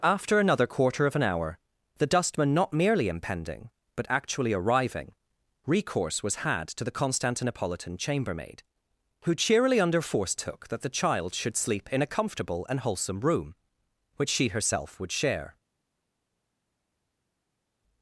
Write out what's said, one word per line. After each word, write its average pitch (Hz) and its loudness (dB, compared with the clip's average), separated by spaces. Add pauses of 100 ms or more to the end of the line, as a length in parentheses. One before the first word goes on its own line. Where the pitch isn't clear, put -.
After 196 2
another 160 4
quarter 131 2
of 139 0
an 147 2
hour, 85 0 (380)
the 147 0
dustman 151 2
not 170 2
merely 180 2
impending, 85 -6 (260)
but 117 -6
actually 127 0
arriving, 104 0 (540)
recourse 131 0
was 101 -2
had 98 -4
to - -8
the 117 -4
Constantinopolitan 120 -2
chambermaid: 110 -4 (600)
who 170 2
cheerily 247 4
under 170 4
force 104 -2
took - -8
that - -6
the 139 -4
child 110 -2
should - -4
sleep - -2
in 135 2
a 143 2
comfortable 95 -2
and 135 -2
wholesome 98 -2
room, 110 0 (640)
which 143 0
she - 2
herself 95 -2
would 92 -6
share. 95 -2 (2500)